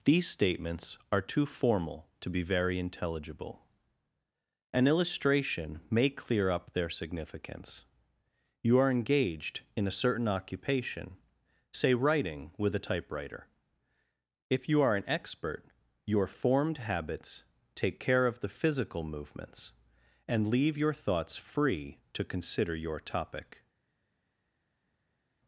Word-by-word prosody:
These 175 +5 +6
statements 85 -4 0
are - - +4
too 145 - +1
formal 115 - 0
to - - -5
be 90 0 0
very 90 0 +1
intelligible. 85 -3 -7 1.1
An 125 +1 +6
illustration 140 - +2
may 120 +5 +5
clear 110 -8 0
up 85 -1 -2
their 90 -2 -1
significance. 80 -1 -8 0.8
You 120 +2 +7
are 135 0 +6
engaged 125 - +1
in 100 - 0
a 95 - -2
certain 120 -2 +2
occupation, 95 +1 -3 0.5
say 130 - +4
writing 125 - +1
with 105 -1 +1
a - - -2
typewriter. - - -5 1.0
If 130 - 0
you 150 -1 +5
are 135 - +5
an 100 0 -3
expert, - - -4 0.4
your 105 -2 +3
formed 140 - +1
habits 100 -9 -4 0.3
take - - -1
care 125 0 +4
of 120 -1 0
the 100 - -4
physical 125 - -1
movements 75 -5 -10 0.5
and 110 -3 +1
leave 145 +7 +3
your 150 0 +2
thoughts 80 - -2
free 95 - -1
to - - -2
consider 85 -2 -1
your 80 -1 -5
topic. - - -7
105 Hz, 120 wpm, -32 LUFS, 85-135 Hz, 1.1 s, You